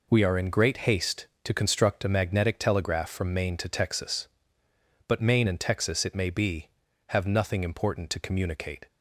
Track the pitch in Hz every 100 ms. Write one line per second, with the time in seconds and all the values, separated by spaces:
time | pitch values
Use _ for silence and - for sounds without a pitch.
0 | _ 117 95 92 92 98 117 - - 98
1 | - - - _ - 113 104 - 107 -
2 | 101 98 90 101 110 - - 101 82 80
3 | 82 - 90 92 92 87 90 - 92 -
4 | - - - _ _ _ _ _ _ _
5 | - 117 110 123 110 87 - 107 - 85
6 | 98 95 92 87 104 82 - _ _ _
7 | _ 107 95 104 104 104 87 - 104 -
8 | 80 - - 95 90 78 - 71 - _